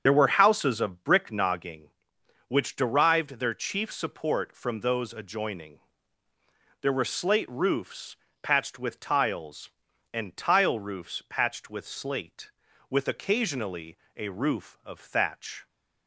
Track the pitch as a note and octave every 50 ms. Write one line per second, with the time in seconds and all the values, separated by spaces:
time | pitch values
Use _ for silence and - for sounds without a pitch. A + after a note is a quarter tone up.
0 | _ C3+ C#3+ C#3+ C#3 C3 - - G3 G#3+ G#3+ - - C#3 A#2 G#2+ A2+ G2+ F#2 -
1 | _ C#3 F3 F#3+ - - A2+ G2+ G2 F#2 F2+ F2+ - F2 D#2+ D#2 D#2 _ _ _
2 | _ _ _ _ _ _ _ _ _ _ B2 C#3 C3 - - - C3+ A#2 A#2+ C#3+
3 | D#3 E3 D#3+ E3 D#3 - C3+ A2 B2+ A#2 A2 - - - - G3 G#3+ G#3+ - -
4 | - D#3 - - - D#3 C3+ G#2 F#2 - _ - - B2+ A2+ G#2+ G2 B2 B2+ B2
5 | B2 A2 A#2 A2+ G#2+ F2+ G#2+ A2 G#2+ G#2+ G2+ F2 D#2 D#2 D2 _ _ _ _ _
6 | _ _ _ _ _ _ _ _ _ _ _ _ _ _ _ _ - C#3 C3+ C3
7 | B2 - - - - F3+ G#3 A3 F3+ - B2 B2+ F3 G3 D#3+ A#2+ F#2 - - -
8 | - - - _ _ _ _ _ - - D3 C#3 - - - - B2 A#2+ - _
9 | - - D3 C#3+ C3 A2+ G2 F2 D#2+ D2+ D2 - - - _ _ _ _ _ _
10 | _ _ - A2+ A2 F#2 - - - - F3+ G3 G3 E3+ B2+ A2 G2+ G2+ G2 F#2
11 | E2+ - - - - _ - - B2 A#2+ - - - - G#2+ G#2 - - - -
12 | - C#3 C#3 A#2 E2+ E2 _ - - - _ _ _ _ _ _ _ _ C3 C#3
13 | - - - - - - G#3 B3 A#3+ F3 D3 B2+ A2 G2 F2+ E2+ D#2+ D#2+ E2 _
14 | _ _ _ - G#2+ G2+ F#2 G2 C3 D3+ C3+ G2+ - - - _ _ G#2+ F2+ -
15 | - - - A#2+ G2+ D#2+ D2+ _ - - - - - _ _ _ _ _ _ _
16 | _